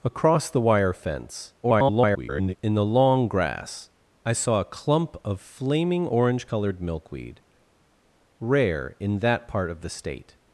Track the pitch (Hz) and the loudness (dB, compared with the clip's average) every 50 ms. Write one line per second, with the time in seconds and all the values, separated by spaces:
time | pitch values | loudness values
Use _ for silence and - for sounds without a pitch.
0 | - 131 - - - 160 165 160 - - - 127 113 113 110 101 98 92 87 - | -4 -6 -4 2 2 4 4 2 0 0 -2 2 4 4 4 4 4 2 0 -2
1 | - 92 73 64 58 - - - - - _ _ - 120 117 104 117 135 104 113 | -6 -6 -6 -6 -8 -12 -16 -16 -16 -18 _ _ 0 2 4 4 4 4 4 4
2 | 123 104 101 - 62 60 65 82 95 92 92 _ - 107 107 107 104 104 110 127 | 4 4 2 0 -2 -4 -4 -2 -2 -2 -2 _ -2 0 2 2 2 2 4 4
3 | 135 135 131 131 123 104 101 95 85 71 53 50 - - - - - _ _ _ | 4 4 4 4 2 0 0 0 0 0 -2 -6 -10 -14 -16 -16 -18 _ _ _
4 | _ _ _ _ _ 113 117 - - 123 113 101 90 - - - - 151 147 160 | _ _ _ _ _ -4 -4 -2 0 0 0 0 0 -4 -10 -6 0 0 0 2
5 | 170 - - - - 107 101 95 - - - - 131 135 147 156 170 180 175 175 | 0 -4 -8 -10 -6 -6 -6 -6 -8 -20 -12 -6 -4 -2 0 0 0 0 0 0
6 | 175 - - 117 123 123 123 123 - - 120 107 104 101 95 87 90 85 82 78 | -2 0 2 2 2 2 0 -2 -4 -4 -4 -2 -2 -2 -4 -4 -6 -6 -6 -6
7 | _ - 71 65 60 60 60 - _ _ _ _ _ _ _ _ _ _ _ _ | _ -12 -14 -12 -12 -14 -16 -20 _ _ _ _ _ _ _ _ _ _ _ _
8 | _ _ _ _ _ _ _ _ 113 117 135 143 127 95 80 73 64 - - _ | _ _ _ _ _ _ _ _ -2 0 2 2 4 2 0 -2 -4 -8 -10 _
9 | 98 101 104 98 113 117 120 - - - - 104 92 82 85 80 85 82 - - | -4 -2 -2 0 2 0 0 0 -2 -4 -4 -2 -2 -2 -6 -8 -10 -12 -12 -8
10 | - 80 69 62 - - _ _ _ _ | -10 -10 -10 -10 -14 -20 _ _ _ _